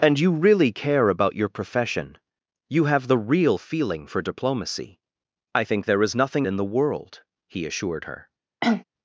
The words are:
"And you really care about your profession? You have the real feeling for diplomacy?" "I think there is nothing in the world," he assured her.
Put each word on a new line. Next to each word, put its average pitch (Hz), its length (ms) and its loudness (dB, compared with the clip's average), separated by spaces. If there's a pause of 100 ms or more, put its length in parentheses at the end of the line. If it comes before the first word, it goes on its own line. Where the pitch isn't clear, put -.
"And 147 180 4
you 180 120 4
really 170 400 4
care 139 380 0
about 95 260 0
your 104 120 -2
profession? 98 680 -6 (500)
You 151 180 0
have 143 220 0
the 127 120 4
real 120 400 2
feeling 85 480 -4
for 98 160 -4
diplomacy?" 92 720 -6 (560)
"I 117 100 2
think 104 220 -2
there 104 180 2
is 107 140 0
nothing 135 320 0
in 95 100 -2
the 101 80 -2
world," 113 560 -4 (260)
he 82 200 -6
assured 80 380 -6
her. - 240 -14 (760)